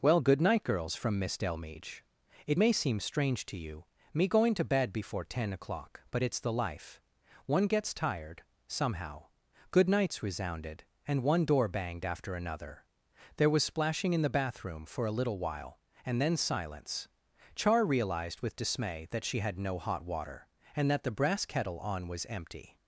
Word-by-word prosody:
"Well, 160 +5 +8
good 135 -1 +5
night, 215 +5 +5
girls," 85 -2 -1
from 110 -5 -1
Miss 95 -1 -1
Delmege. 80 -4 -6 0.5
"It 150 +1 +2
may 215 +7 +6
seem 130 - +2
strange 135 0 0
to 100 - -7
you, 80 0 -10 0.3
me 180 +5 +4
going 220 +2 +5
to 165 -4 0
bed 135 -7 +2
before 100 -4 -4
ten 115 -5 -3
o'clock, 95 - -9
but 125 0 0
it's 125 - +1
the 120 - -2
life. 110 -11 -4 0.5
One 190 +9 +4
gets 215 +1 +1
tired, 85 - -4 0.2
somehow." - - -3 0.5
"Good 185 0 +7
nights" 200 - +3
resounded, 85 -5 -5 0.2
and 140 -3 0
one 165 +3 +5
door 140 -6 +5
banged 90 -3 -5
after 90 +1 -4
another. 85 -3 -8 0.5
There 150 0 +6
was 155 -2 +5
splashing 160 +4 0
in 165 -2 +3
the 145 - +3
bathroom 115 - -2
for 120 +8 -4
a 110 0 -2
little 120 -6 -1
while, 80 -4 -6 0.2
and 125 0 0
then 160 +4 +3
silence. 75 - -2 0.5
Char 225 +2 +5
realized 95 - 0
with - - -4
dismay 80 +1 -2
that 115 -1 -3
she 120 - 0
had 100 -3 -3
no 95 -2 -3
hot - - -4
water, - - -7 0.3
and 145 -1 +3
that 145 0 +2
the 130 - -1
brass 145 - +2
kettle 95 - -3
on 95 -3 -4
was 85 -2 -4
empty. 85 -5 -10
115 Hz, 180 wpm, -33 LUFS, -, 0.5 s, Well